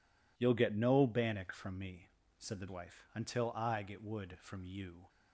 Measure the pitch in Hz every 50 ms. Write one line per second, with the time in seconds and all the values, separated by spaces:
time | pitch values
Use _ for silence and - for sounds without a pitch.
0 | _ _ _ _ _ _ _ _ 120 123 120 110 120 104 107 104 113 123 135 139
1 | 143 120 101 120 117 113 107 101 92 - - - - 101 92 92 98 95 90 87
2 | 92 _ _ _ _ _ _ _ - - 113 87 98 92 95 87 87 85 - -
3 | - _ _ 110 117 - - 123 117 117 - 110 113 117 113 107 101 104 101 92
4 | 107 104 110 107 98 87 90 - - - - 95 92 90 95 98 98 90 85 87
5 | 95 - _ _ _ _